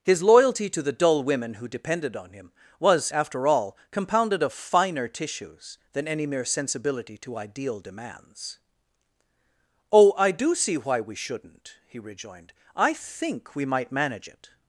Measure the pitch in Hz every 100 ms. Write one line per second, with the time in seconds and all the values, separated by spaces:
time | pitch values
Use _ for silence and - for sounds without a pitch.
0 | - 180 190 240 262 - 202 170 143 123
1 | 170 156 131 139 117 107 117 120 160 170
2 | 143 101 90 98 90 _ _ _ 175 165
3 | - 151 151 127 139 143 101 _ _ 208
4 | 190 220 226 190 143 - - 180 190 151
5 | 120 - 156 - 90 80 - - _ 139
6 | 156 156 147 135 120 - 135 127 143 127
7 | 110 107 - 110 104 120 135 107 92 95
8 | 117 - _ - - - _ _ _ _
9 | _ _ _ _ _ _ _ _ _ 214
10 | 202 - 196 185 285 339 - 160 139 123
11 | 107 101 - 120 82 _ - - _ 123
12 | 107 101 110 90 85 _ _ - 247 311
13 | - - 330 151 - 143 139 131 123 135
14 | 143 107 - - - _